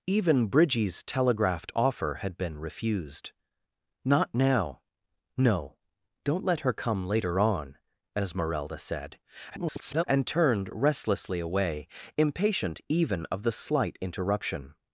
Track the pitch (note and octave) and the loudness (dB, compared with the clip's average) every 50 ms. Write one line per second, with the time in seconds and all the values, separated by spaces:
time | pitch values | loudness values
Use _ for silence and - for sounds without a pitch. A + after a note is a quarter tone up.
0 | _ - F#3+ G#3+ F#3 F3 D3 B2+ A#2 G2+ G#2 C#3+ C#3+ C3+ B2 A#2+ G#2+ F#2+ F2 - | _ 0 0 2 4 4 4 4 4 4 6 4 6 6 4 0 0 0 0 -2
1 | - - - C3 B2+ B2+ A#2 G2+ G#2+ F#2 F2+ E2 - - - A2+ A#2+ C3+ - - | -4 -2 0 2 4 4 4 4 2 2 2 0 -6 -4 0 2 2 2 2 0
2 | - D2+ C#2+ - - F#2+ F2 - F#2 E2+ D#2 D2+ D#2 D2+ - - A2+ A2+ A2 F#2+ | -4 -4 -2 -2 -6 -6 -4 -4 -4 -4 -4 -6 -8 -8 -6 -4 -2 -2 -2 -2
3 | D#2+ C#2+ C#2+ - - - _ _ _ _ _ _ _ _ _ _ _ _ _ _ | -4 -4 -6 -8 -8 -8 _ _ _ _ _ _ _ _ _ _ _ _ _ _
4 | _ B2+ C#3+ D#3 F3+ - - - C3+ C3+ C3+ A2+ F2 D2 C2+ _ _ _ _ _ | _ 2 2 2 2 0 0 0 2 2 2 2 0 -2 -6 _ _ _ _ _
5 | _ _ _ _ _ _ _ - C3 A#2+ G2+ E2+ D2 C#2 - _ _ _ _ _ | _ _ _ _ _ _ _ 2 4 4 4 2 -2 -8 -14 _ _ _ _ _
6 | _ _ _ _ _ C#3 D3+ F#3 - F#3 F3 - - C3 A#2 - - A#2+ G#2+ G2 | _ _ _ _ _ -2 -2 0 0 0 -2 2 0 -2 -2 0 -2 -2 -2 0
7 | F#2 F2+ G#2 A2+ G2+ F2+ E2+ F#2+ G#2 A2+ G2+ D#2+ D2 C#2 C#2 _ _ _ _ _ | 0 0 0 0 0 0 2 2 2 2 2 0 -4 -8 -14 _ _ _ _ _
8 | _ _ _ G#2 G2+ F2+ E2 F2+ E2 D#2+ D#2+ D2+ C#2+ C#2+ D#2+ D#2 - - E2 D2 | _ _ _ -4 -4 -2 -2 -2 -2 0 -2 -2 -4 -6 -6 -6 -4 -4 -4 -4
9 | C#2 D2+ - _ _ _ - - - - - - F3 D#3+ - - - - - D3+ | -6 -10 -14 _ _ _ -20 -18 -18 -14 -10 -6 -4 -4 -2 -2 -4 -2 0 -2
10 | F3 - C#3 C#3 B2+ - - F3 E3+ C#3 A#2 G2+ G2 F#2+ - G#2+ C3 D3 D3 - | 0 2 0 0 0 0 0 2 2 2 2 0 -2 -4 -4 0 0 0 2 2
11 | - A#2 G2+ - - - F#2+ F2 E2+ E2 F2+ F#2+ G2 F2 D#2 D2+ D2+ _ - - | 0 0 0 0 0 -2 -2 -2 -2 0 0 2 2 0 -2 -4 -8 _ -18 -18
12 | - - _ - D#3 D3+ - - F#3+ A3 F#3+ - - F2 D#2 - _ _ D#3 F3 | -18 -6 _ 2 2 2 2 0 0 0 0 0 -2 -2 -4 -6 _ _ 0 0
13 | E3+ A#2+ G2+ E2+ D#2+ - - G2 G#2 A#2+ A2 - - - D3+ C#3+ A2+ F2 - - | 2 0 0 -4 -2 -4 -6 0 0 0 0 0 0 0 0 0 0 -2 -2 -4
14 | F#2+ F#2 - - F#2 F#2+ G2+ G#2 - - G2 D2+ C#2 C#2+ - _ _ _ | -6 -6 -4 -2 0 0 0 0 -2 -4 -6 -6 -8 -12 -18 _ _ _